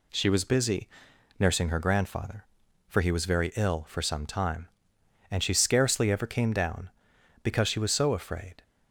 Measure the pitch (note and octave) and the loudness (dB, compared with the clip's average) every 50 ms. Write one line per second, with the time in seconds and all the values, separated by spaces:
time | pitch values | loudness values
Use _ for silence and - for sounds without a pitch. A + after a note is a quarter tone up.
0 | _ _ - - - G2+ G2 F#2+ F#2+ - B2+ C3 A#2+ A#2 G2 F#2+ - _ - - | _ _ -8 0 2 2 2 2 2 2 0 0 2 0 -2 -2 -4 _ -20 -20
1 | - - - _ _ _ _ - G#2 F2+ - - F2+ E2 E2 E2 E2 F#2 G2 G2+ | -20 -20 -20 _ _ _ _ 2 2 2 4 2 0 0 0 0 2 2 2 2
2 | F#2+ - - - - F#2+ G2 G#2 - _ _ _ _ _ _ _ _ _ - G#2 | 0 -2 -4 -8 -8 -8 -12 -16 -18 _ _ _ _ _ _ _ _ _ 0 2
3 | E2+ F2 E2+ E2+ E2 F#2 F2 F2 E2+ E2 - A2 G#2+ G2 E2+ D#2+ D#2 - - F2 | 2 2 2 0 0 0 2 2 2 0 -2 0 0 0 0 -2 -6 -8 -8 -6
4 | D#2+ - D#2 D2 D2 - - G2+ F#2+ E2+ D#2+ D#2+ E2 - _ _ _ _ _ _ | -4 -4 -4 -6 -6 -6 -4 -4 -2 -2 -4 -6 -10 -16 _ _ _ _ _ _
5 | _ _ _ _ _ _ G#2 F#2 - - F#2 - - - A#2+ B2 C3+ B2 - - | _ _ _ _ _ _ -4 -2 -2 0 0 0 2 4 4 4 4 2 2 0
6 | A#2 G#2 G2+ G2 A#2 - - B2 A#2 A2+ G#2+ G2+ F2 E2 - E2+ F2+ - _ _ | 2 2 2 0 -2 -4 -2 0 0 2 2 0 0 -2 -4 -8 -12 -16 _ _
7 | _ _ _ _ _ _ _ - _ A2+ - A#2 G#2+ - - A2 G#2+ G#2 - - | _ _ _ _ _ _ _ -6 _ -2 0 0 0 0 0 -2 -2 -2 0 2
8 | C#3+ D3 A#2+ F#2 - - E2+ E2+ F#2 F#2 - - _ _ _ _ _ _ | 2 2 0 -2 -4 -6 -8 -8 -8 -14 -18 -20 _ _ _ _ _ _